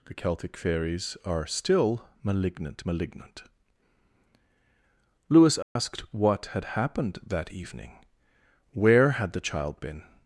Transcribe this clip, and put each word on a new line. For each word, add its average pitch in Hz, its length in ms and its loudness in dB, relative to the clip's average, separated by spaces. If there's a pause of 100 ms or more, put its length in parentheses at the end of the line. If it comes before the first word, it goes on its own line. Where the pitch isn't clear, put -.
The - 80 -16
Celtic - 440 -4
fairies 85 580 -2 (100)
are 82 200 -2
still 120 600 0 (160)
malignant 92 640 -4
malignant. - 560 -6 (1900)
Lewis 160 300 8
asked - 440 -8 (100)
what 104 340 2
had - 300 -6
happened 110 500 -4
that 82 240 -4
evening; - 560 -14 (680)
where 117 400 6
had 101 200 -4
the 92 80 -4
child 73 400 -6
been? 78 260 -10 (200)